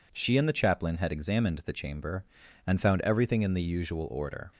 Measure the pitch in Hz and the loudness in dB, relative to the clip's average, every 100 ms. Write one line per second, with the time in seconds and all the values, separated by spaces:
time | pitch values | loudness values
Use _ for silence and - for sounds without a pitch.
0 | _ - - 127 151 - 101 90 82 82 | _ -4 2 2 2 2 2 2 0 0
1 | 85 76 76 107 107 78 - 73 71 73 | -2 -2 0 0 0 -2 -6 -8 -6 -6
2 | 76 92 - _ - - - 95 104 95 | -6 -8 -10 _ -20 -10 0 2 4 4
3 | - 110 123 113 101 92 85 87 85 82 | 2 2 2 2 0 0 0 -2 -2 -4
4 | 80 65 73 - - | -4 -6 -6 -8 -12